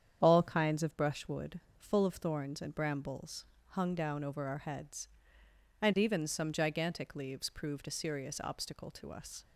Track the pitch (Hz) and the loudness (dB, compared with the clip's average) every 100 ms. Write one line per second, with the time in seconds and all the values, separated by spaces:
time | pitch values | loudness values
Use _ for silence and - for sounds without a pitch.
0 | _ _ 165 170 170 165 156 156 156 - | _ _ 10 10 8 2 2 2 -2 0
1 | 147 - - 143 147 175 - - - 208 | 0 0 -6 -6 -6 -10 -16 -20 0 4
2 | 190 - 165 151 139 147 143 147 151 143 | 4 2 -2 -2 -4 -6 -6 -2 0 0
3 | 139 131 - - - - - 196 180 175 | -4 -8 -8 -12 -14 -20 -6 -2 0 0
4 | 156 147 143 143 135 143 - 135 147 - | 0 -2 -4 -4 -4 -4 -6 -8 -8 -12
5 | - - - - - - _ _ 214 190 | -14 -16 -20 -20 -20 -20 _ _ 2 4
6 | 214 190 151 - 156 156 156 151 165 165 | 4 2 0 -2 -2 2 0 2 -2 -2
7 | 143 147 135 135 - - 151 143 - - | -8 -8 -8 -6 -8 -6 -6 -4 -6 -4
8 | 160 143 135 - - - - 170 - - | -2 -4 -4 -6 -6 -6 -8 -8 -12 -12
9 | - - - - - | -12 -10 -12 -14 -16